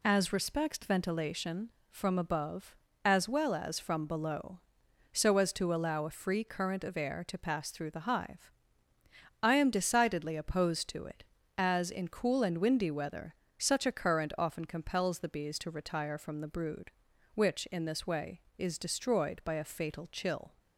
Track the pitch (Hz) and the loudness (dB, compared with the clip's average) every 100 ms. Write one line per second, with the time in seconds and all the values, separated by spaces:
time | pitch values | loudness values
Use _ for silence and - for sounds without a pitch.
0 | 214 202 185 196 - 285 302 - - 190 | 6 4 4 0 0 0 0 -2 0 0
1 | 180 165 156 170 170 170 233 _ _ - | 2 -2 -2 -4 -6 -6 -8 _ _ -2
2 | 196 185 170 165 151 175 - - _ _ | 0 2 2 0 -2 -6 -12 -20 _ _
3 | 202 190 190 277 302 165 - 160 - 160 | 4 4 4 0 2 0 -2 -6 -2 -2
4 | 151 160 156 147 - 185 _ _ _ _ | -2 -2 -2 -4 -6 -14 _ _ _ _
5 | _ - 214 196 190 - 175 165 165 156 | _ 2 6 6 4 0 0 0 0 -2
6 | 156 - - 202 226 - 190 190 190 175 | -4 -6 -2 -2 -2 -4 -2 -2 -4 -4
7 | 143 147 175 185 170 151 - - 156 160 | -4 -6 -8 -8 -4 -4 -4 -8 -8 -6
8 | 165 233 - - - _ _ _ _ _ | -2 -2 -2 -12 -20 _ _ _ _ _
9 | _ - - _ 220 277 277 202 - 240 | _ -20 -20 _ 4 6 6 4 4 4
10 | 233 180 160 156 - 185 175 160 - - | 4 2 -2 -6 0 4 4 2 -4 -8
11 | - - - _ _ - 185 180 180 - | -10 -14 -20 _ _ -2 2 2 0 -4
12 | 175 - 240 262 202 165 214 262 180 147 | -6 -2 2 2 2 4 4 4 2 -2
13 | 143 - 165 _ _ _ - 277 262 - | -4 -6 -12 _ _ _ 2 4 2 0
14 | 185 160 151 - 170 - 165 165 - 185 | 2 2 0 -2 -2 -2 -6 -6 -2 0
15 | 185 170 160 151 147 151 170 160 - 160 | 0 0 -4 -4 -6 -6 -6 -8 -6 -4
16 | 151 147 - 151 151 170 160 - - _ | -4 -6 -6 -6 -6 -4 -4 -4 -12 _
17 | _ _ _ - 202 - - 180 160 156 | _ _ _ 2 2 2 -6 -4 -4 -4
18 | - 160 180 180 _ - 180 160 175 - | -2 -4 -4 -12 _ -6 -4 -4 -6 -4
19 | - 214 143 - - 160 156 - 156 156 | 2 2 2 -4 -4 -4 -6 -6 -6 -6
20 | 175 - 185 151 - _ _ | -12 -6 -4 -4 -8 _ _